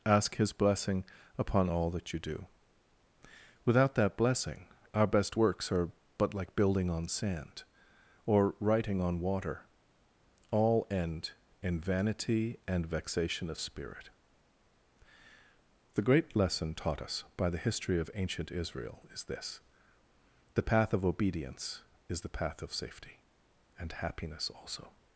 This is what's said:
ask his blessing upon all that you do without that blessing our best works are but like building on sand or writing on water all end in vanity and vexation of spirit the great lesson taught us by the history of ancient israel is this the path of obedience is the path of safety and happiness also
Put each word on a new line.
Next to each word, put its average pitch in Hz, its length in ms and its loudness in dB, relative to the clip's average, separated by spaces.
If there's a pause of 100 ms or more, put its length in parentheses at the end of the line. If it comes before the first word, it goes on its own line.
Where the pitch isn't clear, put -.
ask 104 320 4
his 107 140 2
blessing 98 540 2 (320)
upon 95 320 2
all 85 220 2
that 87 200 -6
you 82 60 -4
do 80 300 -6 (1160)
without 127 300 6
that 104 220 2
blessing 117 500 0 (280)
our 107 100 6
best 101 320 2
works 107 380 2
are 87 180 2 (260)
but 104 160 2
like 95 220 -8
building 98 340 4
on 85 200 -4
sand 87 540 -6 (600)
or 101 360 4
writing 107 400 2
on 87 180 0
water 90 460 -2 (840)
all 113 380 2
end 85 440 -2 (280)
in 87 200 -2
vanity 110 840 -2
and 87 200 0
vexation 82 640 -4
of 80 100 -8
spirit - 500 -10 (1900)
the 110 60 2
great 131 320 2
lesson 85 420 0
taught - 280 -4
us - 220 -10 (120)
by 90 140 0
the 87 160 -4
history 95 340 0
of 80 140 -4
ancient 90 380 -4
israel 60 600 -8
is - 120 -14
this - 380 -8 (920)
the - 100 2
path 110 300 2
of 95 140 2
obedience 85 760 -2 (220)
is 85 140 -4
the - 160 -10
path 80 240 -4
of - 100 -10
safety - 520 -12 (560)
and 82 140 -8
happiness - 580 -8
also - 420 -14 (220)